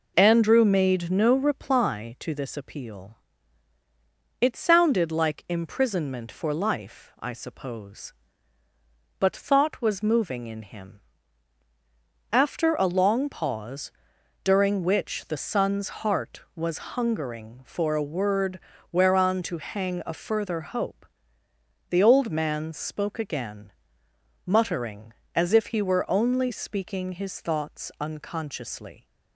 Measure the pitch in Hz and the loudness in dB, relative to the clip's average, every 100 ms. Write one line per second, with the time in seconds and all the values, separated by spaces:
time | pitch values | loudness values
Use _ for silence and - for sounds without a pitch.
0 | _ - 202 233 214 226 220 196 190 185 | _ 4 6 6 6 6 6 4 4 2
1 | 170 185 220 269 285 285 - 254 185 107 | 0 2 4 4 2 -2 0 2 2 -2
2 | 117 127 - 143 135 - - 147 120 98 | -8 -8 -6 -4 -6 -8 -10 -10 -10 -10
3 | 98 117 _ _ _ _ _ _ _ _ | -14 -20 _ _ _ _ _ _ _ _
4 | _ _ _ _ 254 - - 339 339 214 | _ _ _ _ -2 0 4 6 6 2
5 | 165 160 160 147 - 170 165 - 262 190 | 2 2 0 -2 -6 -4 -4 -2 0 0
6 | 147 127 113 - 160 151 208 139 98 - | -2 -6 -8 -6 -4 -2 -2 -2 -6 -18
7 | - _ 123 117 123 - 131 117 98 104 | -20 _ -10 -8 -12 -10 -8 -8 -10 -16
8 | - _ _ _ _ _ _ _ _ _ | -20 _ _ _ _ _ _ _ _ _
9 | _ _ 190 - - 277 302 - 226 196 | _ _ 0 0 2 4 4 0 -2 0
10 | 214 233 202 123 117 110 107 107 95 104 | 2 2 0 -4 -6 -8 -10 -14 -14 -18
11 | _ _ _ _ _ _ _ _ _ _ | _ _ _ _ _ _ _ _ _ _
12 | _ _ _ 233 277 - 330 330 185 180 | _ _ _ 2 2 2 0 2 2 4
13 | 190 233 285 - 147 110 107 139 - _ | 2 2 -2 -4 -4 -4 -6 -10 -12 _
14 | _ _ _ _ - 196 202 202 175 202 | _ _ _ _ 2 4 4 2 2 0
15 | - - - 151 - 208 196 202 196 - | -2 -10 -6 -6 -2 0 2 0 -4 -4
16 | 214 170 117 - - - 165 156 - - | -2 -2 -2 -14 -16 -4 -4 -4 -8 -2
17 | 233 208 131 117 110 123 - - 160 151 | -2 -2 -4 -8 -12 -16 -10 -2 0 0
18 | 147 165 202 196 190 180 - - _ 175 | -2 -2 0 0 -2 -6 -18 -20 _ 2
19 | 185 190 185 185 175 165 - 208 185 180 | 4 4 4 0 -4 -8 -6 -6 -4 -4
20 | - - - 214 196 165 156 247 151 - | -6 -10 -4 -4 -2 -6 -4 -4 -4 -8
21 | - _ _ _ _ _ _ _ _ 175 | -20 _ _ _ _ _ _ _ _ 4
22 | 208 269 233 156 160 151 156 156 - - | 8 6 4 -2 -2 -2 -6 -8 -10 -4
23 | 202 - 214 147 113 107 98 _ _ _ | -4 -4 -4 -4 -6 -10 -16 _ _ _
24 | _ _ _ _ - 208 226 147 117 104 | _ _ _ _ 0 2 2 -2 -4 -8
25 | 95 - _ 165 175 220 - 220 190 185 | -16 -20 _ -2 4 2 2 -2 0 0
26 | - 190 240 254 254 - - 196 185 190 | 2 0 2 0 -2 -4 -6 -6 -4 -6
27 | 185 175 196 - - 156 147 - - - | -6 -6 -8 -6 -2 -2 -4 -10 -16 -6
28 | 156 156 - 165 151 - 120 - 104 73 | -6 -6 -6 -6 -6 -8 -12 -12 -12 -16
29 | _ _ _ | _ _ _